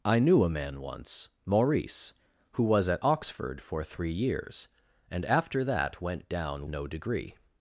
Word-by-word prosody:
I 110 Hz, +3 st, +5 dB
knew 165 Hz, +10 st, +8 dB
a 85 Hz, -, +2 dB
man 70 Hz, -3 st, -4 dB
once, 70 Hz, -, -5 dB, 0.2 s
Maurice, -, -, +2 dB, 0.4 s
who 120 Hz, -, +2 dB
was 105 Hz, -4 st, +5 dB
at 90 Hz, -, 0 dB
Oxford 65 Hz, +1 st, +1 dB
for 80 Hz, +3 st, -5 dB
three 80 Hz, +1 st, -5 dB
years, 120 Hz, +10 st, -2 dB, 0.4 s
and 90 Hz, 0 st, -4 dB
after 140 Hz, +1 st, +3 dB
that 135 Hz, 0 st, 0 dB
went 90 Hz, -1 st, -5 dB
down 70 Hz, -5 st, -4 dB
no 75 Hz, -2 st, -5 dB
degree. 80 Hz, +2 st, -4 dB
85 Hz, 160 wpm, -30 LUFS, 75-115 Hz, 0.4 s, knew